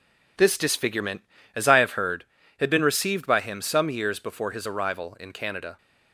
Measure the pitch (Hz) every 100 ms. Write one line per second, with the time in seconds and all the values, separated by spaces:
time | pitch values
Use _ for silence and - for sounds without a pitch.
0 | _ _ _ - 190 - 151 - 123 107
1 | 101 98 _ _ _ 117 123 135 117 -
2 | 92 87 - _ _ _ 139 160 151 -
3 | 196 196 135 113 113 101 - 156 160 120
4 | 104 98 110 - 104 110 107 101 98 92
5 | 85 - 95 - 107 98 85 85 _ _
6 | _